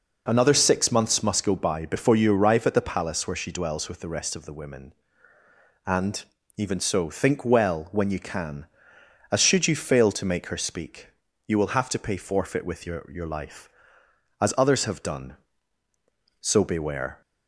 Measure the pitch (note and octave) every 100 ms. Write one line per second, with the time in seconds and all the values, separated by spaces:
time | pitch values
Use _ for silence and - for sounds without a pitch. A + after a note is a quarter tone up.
0 | _ _ - A#2 B2+ C#3+ - - - A#2
1 | A2 - A2 - - F#2 F2 D#2+ D#2+ F#2
2 | - A2+ A2 G2 G#2 A2+ C3 A#2+ - G2
3 | E2 E2+ - F2+ - E2 E2+ D2+ - E2+
4 | F2 D#2 - E2+ D2+ D2 D2 C#2 C#2+ _
5 | _ _ _ _ _ _ _ _ - F#2
6 | G2 G#2 - _ _ - G2+ F#2+ - G2
7 | E2 - C#3 C#3+ A#2+ A#2+ G2+ E2 D#2+ G#2
8 | G2+ F#2 - G2 D#2+ D2 - _ _ -
9 | - _ _ G#2+ - F#3+ E3+ D3+ - B2+
10 | A2 - F#2+ F2 - E2+ - F2 D#2 -
11 | - _ _ _ - G#2+ G2 C3 B2+ -
12 | - G2 - G2 F2 - F2 D#2+ E2+ E2+
13 | - E2 E2 D#2 C#2+ - - _ _ _
14 | _ _ _ _ G2+ - C3+ C3 - F#2
15 | F#2+ C#2+ B1+ C2+ _ _ _ _ _ _
16 | _ _ _ _ - G#2+ F2+ E2 D2+ C#2
17 | C2 - _ _